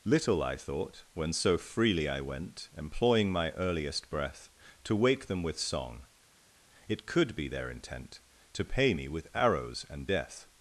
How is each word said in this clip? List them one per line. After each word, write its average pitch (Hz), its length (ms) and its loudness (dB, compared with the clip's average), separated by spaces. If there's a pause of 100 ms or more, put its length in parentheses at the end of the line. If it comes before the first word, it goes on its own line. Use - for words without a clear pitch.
Little 113 380 4
I 65 160 0
thought, - 460 -6 (100)
when 80 180 0
so 85 280 4
freely 90 500 2
I 69 120 -2
went, 69 540 -8
Employing 104 560 4
my 85 200 0
earliest 82 580 -2
breath, 73 400 -6 (360)
To 110 100 2
wake 123 320 4
them 92 160 -2
with 80 160 -2
song, 60 480 -6 (800)
it - 180 -4
could 143 300 2
be 71 140 -4
their 64 200 -6
intent 64 500 -12 (340)
To - 100 -4
pay 127 300 2
me 67 160 -2
with 78 260 -6
arrows 80 560 0
and 69 160 -8
death! 78 440 -4 (140)